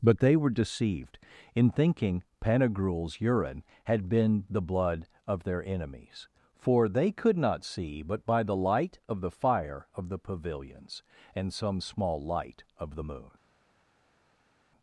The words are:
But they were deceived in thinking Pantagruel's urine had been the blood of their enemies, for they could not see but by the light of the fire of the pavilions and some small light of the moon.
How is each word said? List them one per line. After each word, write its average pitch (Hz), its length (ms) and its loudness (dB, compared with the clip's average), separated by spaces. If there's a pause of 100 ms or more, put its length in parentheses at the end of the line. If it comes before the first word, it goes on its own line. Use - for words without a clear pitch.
But 113 160 6
they 135 160 6
were 147 140 2
deceived 107 680 -2 (340)
in 120 180 6
thinking 113 520 0 (180)
Pantagruel's 98 800 0
urine 92 440 0 (200)
had 107 240 0
been 110 400 4
the 101 120 -2
blood 87 460 -2 (200)
of 98 160 -2
their 90 200 -4
enemies, 82 640 -8 (260)
for 120 320 2
they 135 240 2
could 220 260 2
not 107 280 0
see 76 380 -8
but 80 220 -6
by 113 180 2
the 101 140 0
light 104 420 0 (100)
of 101 120 -4
the 87 100 -4
fire 78 640 -2
of 90 140 -8
the 92 100 -6
pavilions 71 840 -10 (320)
and 95 180 -4
some 98 280 -2
small 85 420 -2
light 73 420 -6 (140)
of 76 160 -10
the 78 100 -8
moon. 67 280 -12 (1500)